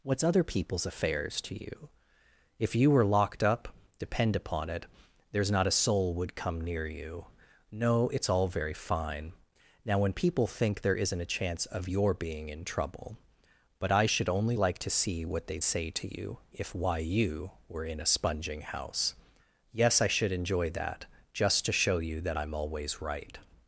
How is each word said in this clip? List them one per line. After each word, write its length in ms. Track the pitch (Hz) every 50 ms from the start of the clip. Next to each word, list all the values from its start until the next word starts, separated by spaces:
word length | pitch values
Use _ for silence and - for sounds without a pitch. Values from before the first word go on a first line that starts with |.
| _
"What's 200 | 131 135 - 160
other 200 | 165 175 190 165
people's 420 | - - 98 85 - 95 90 -
affairs 560 | 92 - - - 80 76 73 76 - - -
to 140 | - - -
you? 340 | - - - - - 151 - _ _ _ _ _ _ _ _ _ _ _ _ _ _
If 160 | 113 104 -
you 160 | 117 127 147
were 140 | 143 131 110
locked 380 | 101 101 104 101 - - - 110
up, 240 | 104 113 - - - - - - _ _ _
depend 360 | - - - - 117 110 98
upon 340 | 92 - - 87 78 78 82
it, 160 | 82 85 - - - - - _ _ _ _ _
there's 200 | - 104 101 101
not 160 | 104 95 92
a 40 | 95
soul 420 | - - - 123 107 98 92 90 85
would 200 | 87 90 90 -
come 260 | - - 90 85 82
near 260 | 82 87 85 80 80
you. 400 | 78 78 76 76 78 85 87 - - - _ - _ - _ _ _
No; 380 | 107 107 117 117 117 117 120 -
it's 200 | - 113 - -
all 180 | 95 92 95
very 260 | 92 92 - 76 78 78
fine 600 | - - - - 80 78 78 76 76 78 80 - - - _ _ _ _ _ _ _ _
now, 120 | 113 101
when 160 | 98 101 98 95
people 320 | - - 175 - - 117
think 360 | - - - 120 107 104 -
there 140 | - 101 95
isn't 260 | 95 98 95 95 87
a 40 | 87
chance 400 | - - - 98 87 85 87 -
of 240 | - - 98 90 92
your 240 | 90 98 101 101 90
being 360 | - 82 82 78 76 78 76
in 140 | 76 80 87
trouble 540 | - - - 73 71 - - - - 110 - - _ _ _ _ _ _ _ _ _ _ _
but 120 | 95 92
I 140 | 95 101 110
should 240 | 113 - - - 92
only 280 | 90 98 110 113 123
like 220 | 113 98 90 87 -
to 100 | - -
see 360 | - - - 107 90 82 80
what 220 | 85 85 85 -
they'd 160 | - 82 85
say 300 | - - - 87 82 82
to 280 | - - - 98 - -
you 200 | 101 98 - - - _ -
if 200 | - 98 - -
why 260 | 90 87 92 85 80
YOU 500 | 80 80 92 113 113 87 76 76 82 95 - - - -
were 160 | 87 78 80
in 160 | 80 80 78
a 60 | 85
sponging 560 | - - - - 85 80 78 80 80 76 76
house. 520 | - - - 71 67 - - - - - - - - - _ _ _ _ _ _ _ _
Yes 300 | - 110 117 120 - -
I 80 | 113 101
should 240 | - - 117 98
enjoy 380 | 92 90 90 90 98 87 87 80
THAT, 340 | 82 82 80 80 82 - - - - - - _ _
just 320 | - 107 98 - - -
to 60 | - -
show 240 | - - 104 92 85
you 240 | 82 82 78 80
that 160 | 82 82 78
I'm 180 | 78 76 76 76
always 480 | 76 76 76 78 76 73 73 - -
right. 340 | 80 76 73 71 - - - - - - - - _